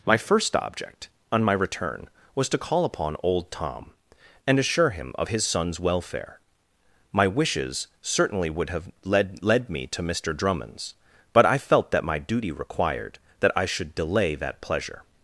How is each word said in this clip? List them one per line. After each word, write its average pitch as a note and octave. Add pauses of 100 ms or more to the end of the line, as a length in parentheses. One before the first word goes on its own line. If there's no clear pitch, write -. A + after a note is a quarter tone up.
My A2
first -
object, - (220)
on A2+
my G#2
return, F2+ (240)
was C3+
to -
call E3
upon D#2
old F2+
Tom, C2 (560)
and C3+
assure D3
him D2
of E2+
his A2
son's E2+
welfare. F2 (720)
My G2+
wishes F#2 (140)
certainly F#2+
would D#2+
have F2 (120)
led G2
led A#2
me C#2+
to -
Mister E2
Drummond's, D#2 (380)
but A#2
I B2+
felt -
that F2+
my D#2
duty G2+
required C#2+ (220)
that G2
I F#2+
should E2
delay E2+
that C2+
pleasure. C2+ (200)